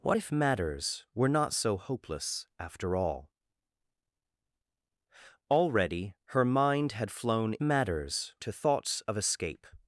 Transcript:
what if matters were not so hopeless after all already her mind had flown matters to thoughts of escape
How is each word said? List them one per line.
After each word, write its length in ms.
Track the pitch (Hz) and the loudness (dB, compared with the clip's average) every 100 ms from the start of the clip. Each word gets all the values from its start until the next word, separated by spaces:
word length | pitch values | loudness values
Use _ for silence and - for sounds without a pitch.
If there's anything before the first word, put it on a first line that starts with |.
what 140 | - | 2
if 160 | 220 - | 0 0
matters 760 | 151 143 120 82 71 - - - | 0 2 2 -2 -2 -6 -6 -8
were 140 | 110 131 | 0 2
not 260 | 151 147 | 4 0
so 240 | - 113 98 | 0 0 -2
hopeless 720 | - 131 - 76 - - - _ | -4 -8 -6 -8 -6 -8 -10 _
after 380 | 85 - 90 | -14 -6 -2
all 360 | 92 90 69 76 _ _ _ _ _ _ _ _ _ _ _ _ _ _ _ _ _ _ - - _ _ | 0 0 -2 -10 _ _ _ _ _ _ _ _ _ _ _ _ _ _ _ _ _ _ -20 -20 _ _
already 640 | 147 175 113 87 87 95 - _ | 4 4 4 2 0 -6 -10 _
her 180 | 131 | 2
mind 480 | 123 135 139 143 147 | 4 4 4 2 -2
had 180 | 104 107 | -2 -6
flown 460 | - 117 113 110 110 | -2 0 2 0 0
matters 760 | 151 143 110 80 71 - - _ | 0 2 2 -2 -4 -8 -8 _
to 100 | - | -10
thoughts 520 | - 151 143 - - | -2 0 0 -2 -6
of 140 | - 104 | -4 -2
escape 520 | - - 85 - - - | -2 -2 -6 -8 -18 -20